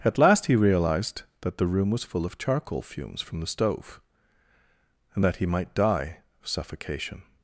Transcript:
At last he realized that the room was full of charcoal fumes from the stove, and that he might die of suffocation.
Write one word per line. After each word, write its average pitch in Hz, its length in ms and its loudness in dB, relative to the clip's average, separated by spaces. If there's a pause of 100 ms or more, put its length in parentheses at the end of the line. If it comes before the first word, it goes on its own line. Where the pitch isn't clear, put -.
At 117 140 2
last 180 300 6
he 135 80 6
realized 92 680 2 (180)
that 92 160 -4
the 90 100 2
room 98 240 0
was 117 120 -4
full 85 220 -6
of 87 120 -10
charcoal 131 440 -4
fumes - 400 -12
from - 180 -8
the 80 80 -6
stove, - 540 -4 (1120)
and 98 100 0
that 90 120 2
he 95 100 -2
might 87 280 -2
die 90 460 -2 (220)
of - 60 -14
suffocation. - 720 -10 (220)